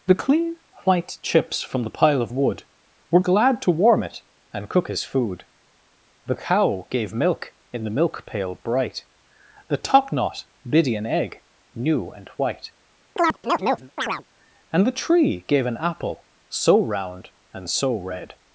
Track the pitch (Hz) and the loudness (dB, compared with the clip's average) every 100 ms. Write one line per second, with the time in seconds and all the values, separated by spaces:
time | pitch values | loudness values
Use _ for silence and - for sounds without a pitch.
0 | - 185 - 311 339 339 _ - - 180 | 4 2 4 2 2 -6 _ -4 0 0
1 | - - - 160 - - - 127 110 - | -2 -10 2 2 2 -8 -4 -4 -4 2
2 | 156 143 110 127 135 98 - _ _ _ | 4 4 0 0 0 0 -12 _ _ _
3 | _ 175 180 196 247 240 - 160 214 170 | _ 2 4 4 4 2 0 4 4 4
4 | 90 - _ _ _ 104 104 185 180 95 | 0 -10 _ _ _ -10 -2 -2 0 -8
5 | - 135 117 90 - _ _ _ _ _ | -2 -2 0 -4 -12 _ _ _ _ _
6 | _ _ - 127 - 190 180 95 - 127 | _ _ -6 -6 0 2 2 0 -4 -4
7 | 104 110 170 - - _ _ 117 110 113 | -4 0 0 0 -8 _ _ -8 -4 0
8 | 165 - - 107 92 90 - 127 117 - | -2 -2 -8 -6 -4 -6 -2 -2 -2 -6
9 | _ _ _ _ - - _ 147 - 269 | _ _ _ _ -20 -20 _ -4 4 4
10 | - 139 101 - - _ 123 151 139 107 | 4 -2 -2 -4 -18 _ 0 2 2 -2
11 | 107 165 104 - _ _ _ 117 135 139 | -2 -2 -2 -8 _ _ _ -4 0 0
12 | 87 - - - 135 - - _ _ _ | -2 -10 -16 -4 -4 -4 -14 _ _ _
13 | _ - 330 - 233 330 214 262 262 - | _ -2 -2 -2 -4 -2 -2 -4 -8 -10
14 | 226 156 - _ _ _ _ 165 214 - | -6 -8 -10 _ _ _ _ 0 0 -2
15 | - 349 233 90 - 143 123 117 165 - | 2 4 4 0 0 0 2 -2 -4 -4
16 | 98 80 _ _ _ - - 208 135 101 | -6 -8 _ _ _ -2 4 4 2 -4
17 | 95 90 - _ _ 98 90 - 135 110 | -6 -10 -16 _ _ -12 -6 -2 -2 -2
18 | 92 92 85 - _ | -6 -8 -10 -18 _